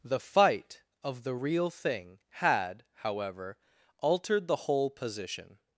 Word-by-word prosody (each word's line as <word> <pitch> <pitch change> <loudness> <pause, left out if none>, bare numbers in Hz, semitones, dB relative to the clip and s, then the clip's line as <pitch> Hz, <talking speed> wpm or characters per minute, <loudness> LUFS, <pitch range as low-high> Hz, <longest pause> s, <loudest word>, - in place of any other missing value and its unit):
The 130 - -1
fight 195 +5 +4 0.2
of 130 -4 -6
the 130 -1 -3
real 165 +7 0
thing 95 - -4
had, - - +1
however, 100 -3 -5 0.4
altered 185 +2 +2
the - - +3
whole 140 -2 +1
position. 110 -8 -8
135 Hz, 125 wpm, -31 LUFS, 105-170 Hz, 0.4 s, fight